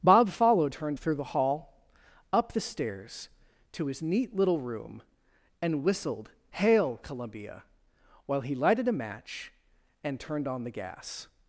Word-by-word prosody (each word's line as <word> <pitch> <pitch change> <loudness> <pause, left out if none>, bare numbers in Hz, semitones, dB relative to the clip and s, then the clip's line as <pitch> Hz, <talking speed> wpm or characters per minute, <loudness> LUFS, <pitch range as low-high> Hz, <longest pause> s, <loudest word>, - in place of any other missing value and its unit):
Bob 195 +5 +10
followed 185 - +5
turned 150 0 -5
through 155 +3 -1
the 145 - -4
hall, 140 +4 -2 0.5
up 235 0 +3
the 225 - 0
stairs, 115 - -6 0.4
to 160 - -4
his 135 +2 -5
neat 200 +9 0
little 185 -4 +3
room, 120 -4 -9 0.6
and 160 -4 -1
whistled 185 - -1 0.2
"Hail, 205 - +4
Columbia," 115 -6 -10 0.6
while 140 0 0
he 135 +2 -4
lighted 225 - +3
a - - +4
match 110 - -7 0.5
and 140 -3 -4
turned 150 +1 -4
on 130 -2 -4
the 120 - -6
gas. - - -9
150 Hz, 145 wpm, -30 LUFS, 130-195 Hz, 0.6 s, Bob